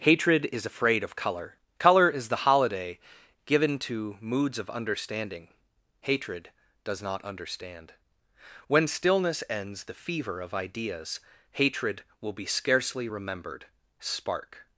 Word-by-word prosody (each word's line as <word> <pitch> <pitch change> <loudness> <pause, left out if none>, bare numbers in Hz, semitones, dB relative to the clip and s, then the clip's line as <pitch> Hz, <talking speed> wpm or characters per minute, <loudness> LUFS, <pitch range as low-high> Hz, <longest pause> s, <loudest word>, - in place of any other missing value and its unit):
Hatred 160 0 +6
is 115 -4 -4
afraid 115 -2 +3
of - - -8
color. - - -5 0.2
Color 180 0 +9
is 135 -7 -4
the - - +1
holiday 95 -10 +3 0.5
Given 150 0 +4
to 110 -5 -5
moods 125 +3 -1
of 110 -4 -6
understanding: 110 -6 -5 0.5
Hatred 135 -11 -2 0.3
does - - -5
not 95 -1 -5
understand. 90 -4 -10 0.7
When 155 +3 +5
stillness 180 0 +2
ends 100 -1 -5
the - - -12
fever 155 - -5
of 90 +1 -8
ideas 95 -3 -5 0.3
Hatred 140 0 +1 0.2
will 105 -1 -6
be 100 0 -10
scarcely 130 -1 +2
remembered 100 -5 -8 0.3
spark. - - -5
115 Hz, 125 wpm, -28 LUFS, 100-145 Hz, 0.7 s, Color